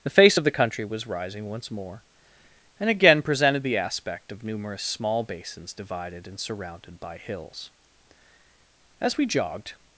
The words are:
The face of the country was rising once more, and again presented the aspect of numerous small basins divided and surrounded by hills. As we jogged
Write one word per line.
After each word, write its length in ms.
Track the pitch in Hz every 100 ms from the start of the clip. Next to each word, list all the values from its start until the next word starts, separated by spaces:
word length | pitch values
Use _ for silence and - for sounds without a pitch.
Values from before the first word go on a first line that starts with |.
The 60 | -
face 300 | - 202 190
of 80 |
the 60 | 147
country 340 | - 117 -
was 220 | 107 110 113
rising 420 | 90 92 104 104
once 200 | 110 -
more, 340 | 107 92 92 _ _ _ - - _ _ _
and 100 | 214
again 320 | 202 185 151
presented 420 | 147 135 143 139
the 120 | 131
aspect 560 | 107 90 - - 87 -
of 120 | 104
numerous 400 | 110 107 104 98
small 400 | - - 110 113
basins 500 | 110 87 - - 85
divided 520 | - 98 90 87 87
and 140 | 90 95
surrounded 640 | - 104 87 85 - 87
by 160 | 87 82
hills. 540 | - 95 78 - - _ _ _ _ _ _ _ _ _ _ _ _ _
As 160 | 247 -
we 80 |
jogged 480 | 262 143 87 87 - - _